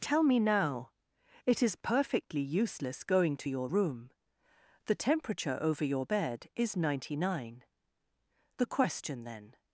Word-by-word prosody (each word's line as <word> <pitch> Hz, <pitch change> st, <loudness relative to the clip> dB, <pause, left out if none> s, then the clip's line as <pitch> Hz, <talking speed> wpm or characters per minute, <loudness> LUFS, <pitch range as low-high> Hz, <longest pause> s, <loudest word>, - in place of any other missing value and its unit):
"Tell 300 Hz, +2 st, +3 dB
me 260 Hz, -5 st, +6 dB
now; 190 Hz, -, +2 dB, 0.5 s
it 245 Hz, 0 st, +4 dB
is 220 Hz, -7 st, +3 dB
perfectly 235 Hz, -, 0 dB
useless 140 Hz, -, -2 dB
going 180 Hz, -6 st, +3 dB
to 140 Hz, -, -5 dB
your 130 Hz, -2 st, -3 dB
room; 140 Hz, -, -1 dB, 0.7 s
the 215 Hz, -, +2 dB
temperature 220 Hz, -, 0 dB
over 155 Hz, -1 st, 0 dB
your 135 Hz, -2 st, 0 dB
bed 130 Hz, -, -2 dB
is 235 Hz, -4 st, -1 dB
ninety 145 Hz, -3 st, -1 dB
nine." 140 Hz, -9 st, -3 dB, 0.9 s
"The 250 Hz, -, +2 dB
question, 155 Hz, -, -1 dB
then! 115 Hz, 0 st, -13 dB
160 Hz, 135 wpm, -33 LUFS, 130-215 Hz, 0.9 s, me